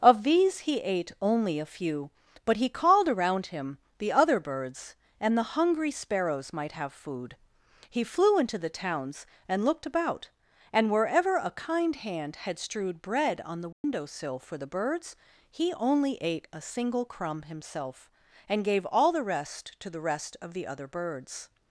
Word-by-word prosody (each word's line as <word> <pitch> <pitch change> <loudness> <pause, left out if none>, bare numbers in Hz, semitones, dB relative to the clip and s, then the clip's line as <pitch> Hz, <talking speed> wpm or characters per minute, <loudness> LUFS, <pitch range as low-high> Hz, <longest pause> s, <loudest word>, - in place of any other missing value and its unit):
Of 240 -3 +10
these 370 +7 +5
he 305 -3 0
ate 180 -2 -2
only 200 -6 +2
a 155 - -4
few, 155 -3 -4 0.3
but 225 -1 +3
he 255 +3 +2
called 360 +8 +7
around 185 - +2
him 140 -4 -7 0.2
the 210 - -1
other 280 -3 +7
birds 135 -4 -7 0.2
and 220 +2 +3
the 230 -1 0
hungry 315 -1 +3
sparrows, 175 - -2
might 150 -2 -5
have 145 -4 -6
food. 125 -4 -10 0.5
He 240 0 -1
flew 380 - +5
into 235 -7 +1
the 165 -4 -4
towns, 160 -5 -5 0.2
and 190 +2 0
looked 305 +4 +1
about, 335 +1 -2 0.4
and 220 0 +5
wherever 335 - +4
a 350 - -2
kind 330 -2 -1
hand 165 - -6
had 180 -4 -5
strewed 180 -2 -5
bread 270 +10 +1
on 170 +1 -8
the 170 - -8
window 170 - -4
sill 140 -3 -7
for 160 +5 -10
the 140 - -8
birds, 240 - -3 0.4
he 335 +3 0
only 275 0 +2
ate 165 -1 -3
a 155 - -12
single 245 +5 -2
crumb 155 -8 -6
himself, 150 -4 -10 0.4
and 205 0 +1
gave 200 -2 +2
all 320 - +6
the 320 -4 0
rest 165 - -5
to 195 - -9
the 165 -1 -8
rest 150 -2 -3
of 170 - -12
the 180 - -5
other 140 +1 -9
birds. 165 -4 -7
195 Hz, 175 wpm, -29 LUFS, -, 0.5 s, Of